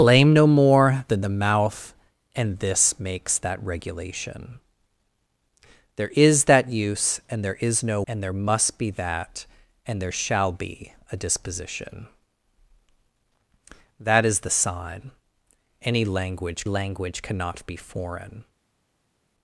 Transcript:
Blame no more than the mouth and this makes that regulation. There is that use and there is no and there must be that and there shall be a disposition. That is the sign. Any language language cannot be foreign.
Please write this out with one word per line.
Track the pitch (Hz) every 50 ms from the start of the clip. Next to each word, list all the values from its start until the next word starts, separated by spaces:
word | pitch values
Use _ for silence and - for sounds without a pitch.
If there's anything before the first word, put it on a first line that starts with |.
Blame | 143 120 123 131 143 151 156
no | 151 151
more | 156 147 143 139 139 135 135 135 135 135 135 127 -
than | 110 98
the | 98 101
mouth | 101 101 101 104 104 107 104 107 - - - - _ _ _ _ _ _ _ _ _
and | - 117 104 95
this | 95 - 98 95 - - - - -
makes | 95 95 92 92 _ - -
that | - - 90 92 98
regulation. | - 95 87 82 - 92 87 82 87 92 - - - - - - - - 120 - _ _ _ _ _ _ _ _ _ _ _ _ _ _ _ _ _ _ _ _ _ _ - _ _ _ _
There | - 104 101 -
is | 143 147 156 151 139 -
that | - 139 131 123 127
use | 120 110 107 104 104 - - - - - _ _
and | 120 110 101
there | 98 98 -
is | 117 117 113 - 123
no | 113 107 104 98
and | - 117 104
there | 98 95
must | 95 98 101 104 107 110 - - - _
be | 123 107
that | 95 - 87 87 82 82 90 - - - - _ _ _ _ _ _ _ _
and | - 110 98
there | 92 90
shall | - - - - 117 101 98 95
be | 87 90 95 90 87 - - - _ _ _ _
a | -
disposition. | 101 - 107 - - _ 95 90 90 87 - - - - - - - 110 - _ _ _ _ _ _ _ _ _ _ _ _ _ _ _ _ _ _ _ _ _ _ _ _ _ _ _ _ _ _ _ _ - _ _ _ _ _
That | 110 110 110 113 110
is | 113 104 -
the | - -
sign. | - - - 104 90 90 87 80 87 98 131 131 _ _ _ _ _ _ _ _ _ _ _ _ _ _
Any | - 123 120 117 113
language | 101 95 92 92 92 92 92 90 87 85 - -
language | 107 98 98 98 98 98 - 95 - - -
cannot | - - 110 92 90 87 85 - -
be | - 87
foreign. | - - - - 95 90 87 87 90 95 104 - 110 - _ _ _ _ _ _ _ _ _ _ _ _ _ _ _ _ _ _ _